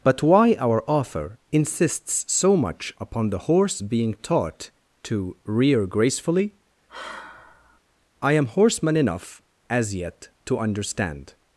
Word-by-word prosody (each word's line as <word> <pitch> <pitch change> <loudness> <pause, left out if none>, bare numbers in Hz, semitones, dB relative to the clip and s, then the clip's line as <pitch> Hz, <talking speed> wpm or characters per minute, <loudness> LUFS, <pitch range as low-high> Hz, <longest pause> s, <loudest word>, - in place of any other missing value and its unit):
But 130 +1 +3
why 210 +8 +7
our 115 -3 +1
author 120 - -3
insists 155 +2 0
so 195 +2 +4
much 140 - -4
upon 110 -2 -4
the 100 - -4
horse 190 +4 +2
being 115 +1 -2
taught - - -3 0.3
to 95 -5 -5
'rear 115 +1 +2
gracefully', 140 - 0 1.7
I 140 +2 +2
am 150 -3 +3
horseman 160 - +2
enough 155 - -2 0.3
as 115 -4 -1
yet 90 -2 -10 0.2
to 130 - -2
understand. 100 -10 -5
130 Hz, 120 wpm, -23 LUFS, 105-160 Hz, 1.7 s, why